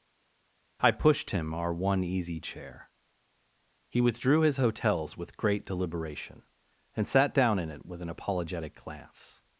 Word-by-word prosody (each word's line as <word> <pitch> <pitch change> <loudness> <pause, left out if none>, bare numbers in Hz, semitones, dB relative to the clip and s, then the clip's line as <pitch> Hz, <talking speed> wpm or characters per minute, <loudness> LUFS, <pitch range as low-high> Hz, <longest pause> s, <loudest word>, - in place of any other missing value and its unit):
I - - +9
pushed 155 -1 +3
him 80 -5 -2
our 85 +1 -2
one 95 +1 +1
easy 85 -3 -3
chair. - - -11 1.0
He 120 - +2
withdrew 125 +6 +4
his 155 -3 +4
hotels 110 - +1
with 85 - -10
great 105 -1 0
deliberation, 85 -5 -5 0.6
and 105 - 0
sat 135 +1 +4
down 120 -7 +4
in 85 -3 -3
it 75 -2 -12
with 90 0 -11
an 85 - -6
apologetic 85 -3 -4
glance. - - -15
95 Hz, 145 wpm, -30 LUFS, 85-115 Hz, 1.0 s, I